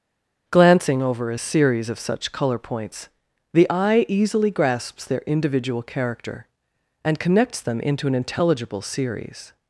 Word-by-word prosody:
Glancing 175 Hz, -6 st, +6 dB
over 125 Hz, -2 st, -3 dB
a 115 Hz, 0 st, -5 dB
series 120 Hz, -5 st, +1 dB
of 115 Hz, -, -6 dB
such -, -, -5 dB
color 130 Hz, -5 st, -2 dB
points, 110 Hz, -6 st, -9 dB, 0.4 s
the 170 Hz, +2 st, +7 dB
eye 205 Hz, +6 st, +3 dB
easily 210 Hz, +1 st, +1 dB
grasps 125 Hz, -10 st, -2 dB
their 130 Hz, -2 st, -4 dB
individual 135 Hz, -6 st, -1 dB
character, 120 Hz, -1 st, -7 dB, 0.6 s
and 155 Hz, -1 st, 0 dB
connects 215 Hz, -, +2 dB
them 115 Hz, -1 st, -5 dB
into 145 Hz, +2 st, -3 dB
an 135 Hz, -, 0 dB
intelligible 125 Hz, -, -1 dB
series. 125 Hz, -1 st, -7 dB
135 Hz, 135 wpm, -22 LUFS, 120-175 Hz, 0.6 s, the